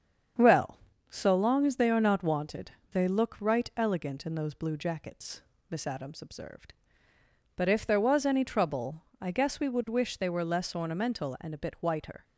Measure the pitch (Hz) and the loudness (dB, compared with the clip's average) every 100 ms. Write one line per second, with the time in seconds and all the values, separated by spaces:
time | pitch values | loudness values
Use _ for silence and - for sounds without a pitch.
0 | _ _ _ - 233 156 - - - _ | _ _ _ 6 8 8 4 -12 -20 _
1 | _ - 202 185 214 277 285 247 233 226 | _ -2 2 4 2 2 2 2 2 4
2 | 220 202 170 151 151 180 185 - _ 185 | 4 2 0 -2 -4 -10 -12 -18 _ 0
3 | 180 196 226 - 208 233 - - 226 180 | 0 2 0 -2 0 0 -2 -2 0 0
4 | 143 139 165 160 151 - 160 151 170 160 | -4 -6 -6 -4 -4 -4 -6 -4 -4 -6
5 | - - - - _ _ _ 165 151 131 | -10 -14 -14 -14 _ _ _ -8 -6 -6
6 | 139 156 - - 78 - - _ _ _ | -10 -14 -14 -14 -14 -16 -20 _ _ _
7 | _ _ _ _ _ - 180 214 - 208 | _ _ _ _ _ -2 2 2 2 2
8 | 226 294 277 269 254 226 170 139 120 160 | 4 2 2 0 0 0 0 -2 -6 -8
9 | _ _ 185 180 285 - 285 240 226 240 | _ _ -4 0 0 0 -2 -2 -2 -2
10 | 247 - 185 175 170 170 180 170 165 165 | -2 -2 -2 -2 0 -2 -2 -6 -4 -2
11 | 240 233 143 127 165 151 160 - 170 160 | -2 -2 -6 -6 -10 -8 -8 -4 -4 -4
12 | - - _ | -6 -18 _